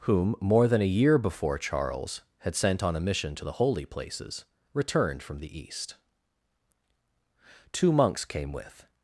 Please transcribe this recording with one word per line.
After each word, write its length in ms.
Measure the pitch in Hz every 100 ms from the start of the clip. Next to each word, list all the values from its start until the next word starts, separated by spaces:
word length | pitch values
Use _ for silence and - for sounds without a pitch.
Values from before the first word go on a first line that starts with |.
whom 340 | - 95 92 117
more 260 | 98 107 120
than 140 | 113
a 140 | 98
year 240 | 95 143 151
before 400 | 98 - 78 71
Charles 600 | - 71 67 65 - - _ _
had 160 | 92
sent 260 | - 101 92
on 140 | 92
a 40 | 80
mission 360 | 90 95 76
to 100 | 76
the 100 | -
holy 300 | - 131 107
places, 640 | 71 - - - - - - _ _
returned 480 | 143 139 160 92 71
from 180 | - 73
the 200 | 78 82
East. 360 | - - - - _ _ _ _ _ _ _ _ _ _ _ _ _ _ _ - _
Two 200 | - 180
monks 320 | 151 117 -
came 300 | - - 71
with 360 | 71 - - _ _